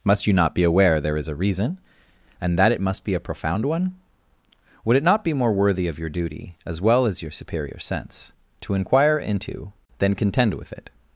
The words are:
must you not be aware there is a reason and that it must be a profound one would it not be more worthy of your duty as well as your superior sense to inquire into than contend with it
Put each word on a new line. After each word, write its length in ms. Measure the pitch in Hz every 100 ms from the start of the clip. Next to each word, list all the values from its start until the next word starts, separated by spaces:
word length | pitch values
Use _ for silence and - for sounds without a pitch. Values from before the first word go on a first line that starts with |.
must 220 | 101 104
you 80 | -
not 220 | 95 82
be 80 | 87
aware 360 | 85 87 95 78
there 180 | 76 76
is 100 | 76
a 80 |
reason 440 | 73 98 90 120 185 _ _ _ _ _ _
and 180 | 90 85
that 140 | 104
it 100 | 120
must 220 | 95 95
be 100 | -
a 60 | 90
profound 460 | - 82 80 92
one 300 | 131 165 185 185 _ _ _ _ _ _ _ _
would 140 | 110 127
it 60 |
not 200 | 160 214
be 100 | 170
more 200 | 143 120
worthy 340 | 101 101 92 87
of 120 | 78
your 100 | 80
duty 460 | 80 82 80 90 -
as 160 | - 82
well 240 | 101 123
as 160 | 120 90
your 100 | 78
superior 460 | - - 82 71 -
sense 540 | - 85 - - - _ _ _
to 120 | -
inquire 460 | 98 92 131 147 151
into 540 | - 101 - - - _ _ _
than 160 | 98
contend 400 | 101 101 - 117
with 160 | - -
it 180 | - - _ _